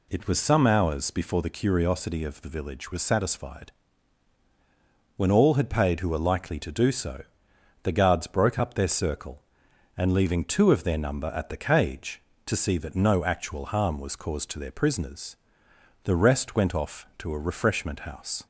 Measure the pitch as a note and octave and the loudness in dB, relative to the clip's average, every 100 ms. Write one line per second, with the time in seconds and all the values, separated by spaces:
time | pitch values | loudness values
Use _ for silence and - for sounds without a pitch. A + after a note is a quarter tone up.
0 | _ F2+ - F2 - D3+ B2+ G#2+ F2 C#2+ | _ -6 -2 -2 4 4 6 6 4 0
1 | - - F2 F2 E2 - G2+ F2+ E2+ F2+ | -4 -6 -2 -2 -2 -4 0 2 2 0
2 | - E2 D2+ C#2+ D2 D#2 C#2+ C2 - F2 | -4 -4 -6 -8 -10 -8 -8 -12 -10 -8
3 | - A2 F#2+ - C#2 C#2+ - _ _ _ | -2 0 0 -6 -10 -14 -20 _ _ _
4 | _ _ _ _ _ _ _ _ _ _ | _ _ _ _ _ _ _ _ _ _
5 | _ - F#2+ G#2 C#3+ C3+ A#2+ A#2+ F#2+ E2+ | _ 0 4 6 6 4 0 2 2 2
6 | F2+ D#2 E2+ F2+ - D2 - D2+ B2+ B2+ | 0 0 0 0 -2 -8 -6 2 2 2
7 | D#2 C2+ - _ _ _ _ _ - E2+ | -8 -12 -16 _ _ _ _ _ -2 4
8 | F#2+ F2 - F#2 A2 - - - F#2 - | 4 4 0 2 2 2 -4 0 0 0
9 | F2 D2 - C2+ _ _ _ _ _ - | -2 -4 -10 -16 _ _ _ _ _ -2
10 | F#2 F#2+ F#2 F2 D#2 - G3+ A#2 F2+ D#2 | 2 2 2 0 0 4 4 4 2 -2
11 | D2 C#2+ D2+ - - - - D3+ E2 C2+ | -2 -4 -4 -6 -8 -10 0 2 2 -4
12 | - - _ _ - A2 - F2 D#2 F#2 | -14 -16 _ _ -6 -4 0 -2 -2 0
13 | G2+ F#2+ E2 E2+ - D2 C#2 G#2 G2 D2 | 2 2 0 -4 -6 -10 -4 -2 -2 -2
14 | C#2+ - - D2+ - D#2 C#2 - D3 A#2+ | -8 -8 -6 -6 -8 -10 -10 -2 -2 0
15 | C#2 C#2+ - - _ _ _ _ _ _ | -6 -10 -16 -18 _ _ _ _ _ _
16 | - F2 A2 C3 - - F#2 E2 D2 - | 0 4 4 4 0 0 0 0 -6 -10
17 | - - E2 D2+ D#2+ - A2+ - - D2 | -20 -12 -8 -4 -6 0 0 0 -6 -10
18 | E2 C2+ - - | -12 -14 -12 -12